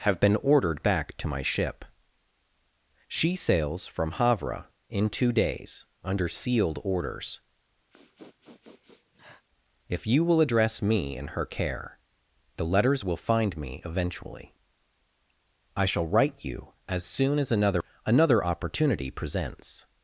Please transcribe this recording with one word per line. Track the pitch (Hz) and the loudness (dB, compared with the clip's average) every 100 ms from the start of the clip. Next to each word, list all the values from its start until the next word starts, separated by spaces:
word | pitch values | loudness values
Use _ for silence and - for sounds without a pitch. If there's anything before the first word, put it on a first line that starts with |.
Have | 107 95 | 0 4
been | 101 104 | 4 4
ordered | 135 147 95 78 | 4 4 4 0
back | 104 87 71 - | 0 0 -2 -6
to | 80 | -4
my | 69 | -2
ship. | - - 87 - - _ _ _ _ _ _ _ _ _ _ _ _ | -2 -2 -2 -4 -18 _ _ _ _ _ _ _ _ _ _ _ _
She | - 165 | 0 0
sails | 180 - 90 73 87 | 2 2 2 2 -2
from | - - 80 | -6 -2 -4
Havre | 80 120 107 69 53 - _ _ | 2 2 2 -2 -6 -12 _ _
in | 101 107 | -2 0
two | - 123 | 2 2
days | 113 85 62 52 - - _ | 2 0 -2 -8 -10 -12 _
under | 90 95 87 | -4 -2 0
sealed | - 127 123 87 76 | 0 0 2 2 0
orders. | 95 90 71 52 - - _ _ _ _ _ - - _ - _ - - - - - - _ _ - - _ _ _ _ _ | -2 -2 -2 -6 -8 -10 _ _ _ _ _ -20 -20 _ -20 _ -20 -20 -20 -20 -20 -20 _ _ -20 -20 _ _ _ _ _
If | 87 107 | -6 0
you | 135 | 2
will | 170 165 | 4 4
address | 143 117 110 - | 4 2 2 0
me | 104 110 69 65 | 0 0 0 -6
in | 71 | -8
her | - | -6
care, | 76 - 82 65 - - _ _ _ _ _ - | -6 -4 -4 -4 -10 -18 _ _ _ _ _ -4
the | |
letters | 82 95 123 139 | 0 2 2 2
will | 95 82 | 0 -2
find | - 113 107 80 | 0 0 0 -2
me | 67 67 | -8 -8
eventually. | 85 85 90 - - 58 - _ _ _ _ _ _ _ _ _ _ _ _ | -6 -2 -2 -4 -12 -14 -16 _ _ _ _ _ _ _ _ _ _ _ _
I | - 95 | -2 0
shall | 90 | 0
write | 82 104 147 - | 2 2 2 -2
you | 69 58 - _ - | -8 -8 -12 _ -6
as | 92 | -4
soon | - - 135 147 | -2 0 0 0
as | 139 | 0
another | 107 101 92 - _ | 2 2 0 -4 _
another | - 123 160 113 | 2 4 6 4
opportunity | 87 87 82 - 151 98 67 | 2 -2 -4 0 0 0 -4
presents. | - 76 92 71 - - - - _ | -6 -4 -2 -4 -6 -10 -10 -12 _